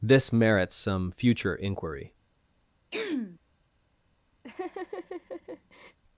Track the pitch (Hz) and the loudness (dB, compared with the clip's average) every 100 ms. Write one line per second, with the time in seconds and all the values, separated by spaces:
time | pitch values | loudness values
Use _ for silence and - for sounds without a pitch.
0 | 110 135 - 113 113 104 90 - - 95 | 6 6 6 4 6 4 2 -4 -2 -2
1 | 90 - 123 113 98 - 98 92 82 69 | -2 2 2 2 0 -2 -4 -6 -8 -10
2 | - _ _ _ _ _ _ _ _ 427 | -14 _ _ _ _ _ _ _ _ -10
3 | 427 285 202 170 _ _ _ _ _ _ | -6 -6 -6 -14 _ _ _ _ _ _
4 | _ _ _ _ 254 - 370 392 349 370 | _ _ _ _ -18 -10 -10 -10 -10 -10
5 | - 359 _ - - - _ - - _ | -10 -14 _ -16 -14 -18 _ -20 -20 _
6 | _ | _